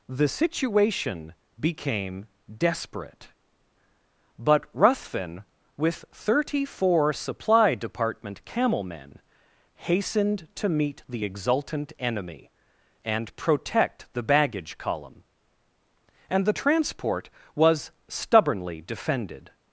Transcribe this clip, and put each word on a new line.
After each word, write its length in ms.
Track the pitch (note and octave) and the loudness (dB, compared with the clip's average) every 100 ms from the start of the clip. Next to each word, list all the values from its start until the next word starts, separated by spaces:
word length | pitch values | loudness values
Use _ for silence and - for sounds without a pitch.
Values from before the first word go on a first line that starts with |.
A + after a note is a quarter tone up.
| - | -8
The 200 | B2+ D3 | 0 0
situation 1080 | - D#4+ - B3+ G3+ A3 - - F2 D#2+ - _ - | 2 -2 0 0 2 2 0 -4 -6 -10 -16 _ -4
became 640 | D3 E3 D3 G#2+ F#2+ F#2 - _ - A2 | -4 -2 -4 -2 -4 -8 -12 _ -20 -2
desperate; 720 | E3+ E3 - G2+ D2+ _ - _ _ _ _ _ _ _ _ _ _ - | 0 0 -8 -8 -10 _ -20 _ _ _ _ _ _ _ _ _ _ -4
but 280 | A#2+ D3+ - | 4 4 2
Ruthven 720 | A#2 G#3 C4+ - G#2 F2 F2 - _ _ - | 4 4 4 -4 -4 -4 -8 -14 _ _ -2
with 280 | D#3+ E3 - | -2 -2 -14
thirty 540 | - - C4 D4 C#4+ | -6 0 0 0 -4
four 480 | C#4 - F#3+ E3+ D3 | -4 0 2 4 2
Supply 640 | C#3+ - - - A3+ G#3 | 0 -6 -6 4 6 6
Department 680 | A#2 A2 - A2+ - G#2+ G2 | 2 -6 -2 -2 -2 -10 -10
camel 400 | - A#3 B3 C3+ | -6 -2 0 0
men 360 | F#2 D#2+ C#2 - _ _ _ _ _ | -2 -8 -12 -20 _ _ _ _ _
hastened 760 | _ - F3+ G3 G#3+ G3+ G#3 - | _ 0 0 2 0 0 -2 -6
to 120 | - G3+ | -4 0
meet 360 | D3+ D3 C#3 - | 2 0 -4 -8
the 180 | B2 | -4
exultant 720 | G#2 G2 G#2 C3 - D3 D3 - | -4 -2 0 0 0 -8 -8 -6
enemy 500 | B2 A2 F2+ D#2+ - _ _ _ _ _ | -4 -2 -6 -12 -18 _ _ _ _ _
and 320 | A2 A2 A2+ | -4 -4 -4
protect 720 | - - D3 - A3+ - - - | -4 0 0 2 0 0 -4 -8
the 100 | B2 | -6
baggage 540 | A2+ D3 C#3+ G#2 D#2 - | 2 2 2 -4 -10 -8
column, 480 | G#2+ E2 C#2 - _ _ _ _ _ _ _ _ _ _ _ | -6 -6 -8 -20 _ _ _ _ _ _ _ _ _ _ _
and 160 | G3 | 0
the 120 | G3 - | 0 0
transport 720 | C#4 D#4+ - - A#2 F#2 - - - | 2 2 0 -4 -4 -4 -6 -20 -12
was 380 | - D#3+ D#3 - _ _ | 4 4 4 -6 _ _
stubbornly 720 | - - A3+ D3+ G#2 F2+ E2 | -12 6 6 6 -2 -4 -8
defended. 680 | E2+ A2+ - C3 G2 C#2 D#2+ _ _ | -8 -6 -2 -2 -4 -10 -16 _ _